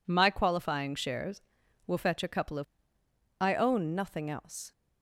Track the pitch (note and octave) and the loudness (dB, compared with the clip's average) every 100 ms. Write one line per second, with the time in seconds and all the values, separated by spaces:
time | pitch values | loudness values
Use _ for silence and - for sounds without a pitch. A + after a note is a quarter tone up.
0 | - F3 F#3+ - F#3+ F3 - C#3+ C#3 D3 | 2 4 4 4 2 2 -2 -4 -4 -4
1 | D3 A#2+ D#3 G3+ _ _ _ _ - F3 | -4 -4 -6 -8 _ _ _ _ -4 0
2 | F#3 E3 F3+ F#3+ - D3 C#3+ _ _ _ | 0 0 -2 -2 -4 -6 -8 _ _ _
3 | _ _ _ _ F#3+ - B3 A#3+ D#3+ F3 | _ _ _ _ 2 4 4 2 0 -2
4 | G3 E3 D3+ D3+ - - - _ _ _ | -4 -4 -4 -6 -8 -14 -14 _ _ _